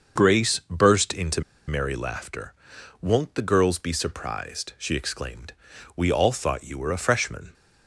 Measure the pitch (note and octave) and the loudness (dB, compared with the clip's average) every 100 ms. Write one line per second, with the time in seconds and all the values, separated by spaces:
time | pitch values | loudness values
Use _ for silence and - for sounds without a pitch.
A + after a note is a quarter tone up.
0 | _ - G2 G#2+ A2+ - _ E2+ G2+ G2+ | _ 4 6 6 2 -4 _ 4 6 6
1 | - - E2 E2 - _ - D2 C#2 B1+ | 2 -4 -4 -4 -6 _ -6 -4 -4 -4
2 | B1 A#1 - - - _ - - - _ | -8 -10 -12 -14 -14 _ -20 -20 -20 _
3 | F2+ A#2 D3+ - A2 G2 F#2 E2+ E2+ E2+ | 0 0 0 -6 2 4 4 2 -4 -4
4 | E2+ - B1+ G#1+ - - - _ - D2 | -4 -6 -8 -8 -10 -10 -12 _ -4 -4
5 | - - C2 A1+ C2+ - _ - - - | -4 -8 -10 -12 -18 -20 _ -20 -16 -2
6 | F2 C2 F#2+ C3 - C2 C2+ C2+ C#2+ F#2 | 0 4 2 2 -2 -4 -8 -6 -4 -2
7 | - A#2 - A1 - _ _ _ | 0 0 0 -8 -14 _ _ _